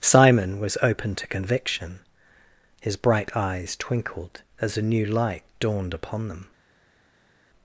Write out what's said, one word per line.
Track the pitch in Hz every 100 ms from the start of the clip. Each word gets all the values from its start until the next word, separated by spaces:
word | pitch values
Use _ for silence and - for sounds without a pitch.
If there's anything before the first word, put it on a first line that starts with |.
Simon | - 131 135 120 92 98
was | 104 -
open | 123 107 107
to | 95 -
conviction; | 98 98 127 - - 85 92 _ _ _ _ _ _ _ _
his | 110 98
bright | 123 107 101 113
eyes | 95 92 - -
twinkled | - 120 - - 90 - _ -
as | 110 110
a |
new | 107 113
light | 104 110 117 90 _ _
dawned | 113 104 92
upon | 82 - 107 110
them. | 85 92 _ _ _ _ _ _ _ _ _ _ _